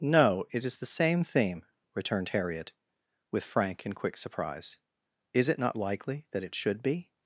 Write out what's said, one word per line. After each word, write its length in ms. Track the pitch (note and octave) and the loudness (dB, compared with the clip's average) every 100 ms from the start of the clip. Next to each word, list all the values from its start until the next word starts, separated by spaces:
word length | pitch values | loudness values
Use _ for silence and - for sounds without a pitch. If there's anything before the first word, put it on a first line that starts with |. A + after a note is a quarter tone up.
"No, 420 | C#3+ D#3+ B2 F#2 - | 6 6 6 4 -2
it 160 | A#2+ | -4
is 140 | B2+ - | -4 -6
the 80 | B2+ | -4
same 360 | - E3 F3 | 2 2 2
theme," 400 | E3 D3 G2+ F2 - _ _ | 2 2 2 -2 -12 _ _
returned 360 | - - G2+ F#2 | -6 -2 -2 0
Harriet, 440 | G#2 F2+ E2 D#2+ _ _ _ _ _ _ | 0 -2 -4 -10 _ _ _ _ _ _
with 140 | G#2 | -4
frank 420 | - - F#2+ F#2+ | 0 0 0 -4
and 100 | G#2+ | -8
quick 220 | F#2+ F#2+ - | -4 -4 -4
surprise. 640 | - - D#2+ C#2+ - - _ _ _ _ _ | -8 -6 -6 -4 -6 -8 _ _ _ _ _
"Is 160 | B2+ B2+ | 2 2
it 120 | C3+ | 2
not 180 | B2+ A2 | -2 -2
likely 480 | G2 G2+ - C#3+ - | -2 -2 -4 -8 -6
that 120 | G2 | -6
it 120 | F#2 | -4
should 260 | - G#2+ G#2 | -2 -2 0
be? 300 | C3 E3+ - _ | 0 -2 -6 _